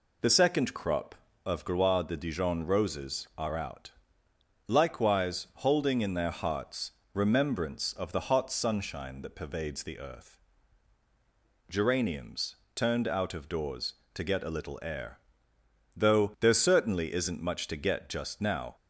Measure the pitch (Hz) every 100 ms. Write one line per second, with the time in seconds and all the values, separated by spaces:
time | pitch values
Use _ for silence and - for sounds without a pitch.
0 | _ _ 123 - 175 170 120 - 85 73
1 | - - _ _ - 82 - 90 95 92
2 | 80 80 82 78 90 82 80 98 101 76
3 | 69 - - - 78 80 73 - - _
4 | _ _ _ _ _ _ - 120 165 -
5 | 110 98 90 87 - - 135 151 139 127
6 | 101 87 85 - 87 71 64 - - _
7 | _ 98 104 127 143 104 78 69 - -
8 | 87 92 - 131 - - 117 107 95 73
9 | 65 65 67 - 76 82 78 71 - -
10 | 69 60 - _ _ _ _ _ _ _
11 | _ _ _ _ _ _ _ 95 107 131
12 | 107 73 57 - - - _ - 117 120
13 | 113 90 92 82 73 85 73 64 - -
14 | _ - 90 95 82 80 71 71 82 73
15 | 58 - _ _ _ _ _ _ _ -
16 | 107 107 101 - 113 110 - 180 117 90
17 | 82 90 90 87 87 80 - 78 95 85
18 | - 80 67 - 104 80 62 -